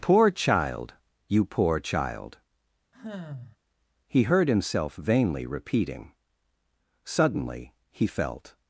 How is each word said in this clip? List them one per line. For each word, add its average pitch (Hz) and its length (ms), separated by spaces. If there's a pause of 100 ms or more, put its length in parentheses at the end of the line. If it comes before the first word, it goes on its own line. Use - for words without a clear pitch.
"Poor 208 300
child 67 640 (320)
you 104 180
poor 82 340
child!" 60 600 (1700)
he 127 140
heard 160 260
himself 92 460
vainly 80 500
repeating. 67 680 (920)
Suddenly 139 720 (160)
he - 160
felt 69 500 (160)